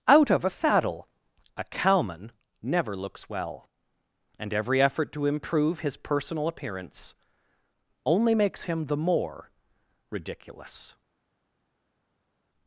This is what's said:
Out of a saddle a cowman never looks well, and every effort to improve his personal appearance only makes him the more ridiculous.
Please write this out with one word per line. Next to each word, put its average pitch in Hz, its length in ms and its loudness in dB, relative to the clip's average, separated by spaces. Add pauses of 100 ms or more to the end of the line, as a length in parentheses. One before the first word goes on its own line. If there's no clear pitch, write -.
Out 285 240 8
of 139 120 4
a 190 60 2
saddle 139 600 0 (500)
a - 80 -6
cowman 110 640 0 (300)
never 123 340 -2
looks 95 320 -8
well, 87 400 -6 (720)
and 104 140 -4
every 120 280 2
effort 139 300 2
to 147 140 -4
improve 151 540 0
his 143 180 -4
personal 151 500 -4
appearance 98 680 -8 (920)
only 220 280 2
makes 208 300 0
him 165 220 -4
the 143 120 -2
more 143 540 -2 (580)
ridiculous. - 880 -12 (1700)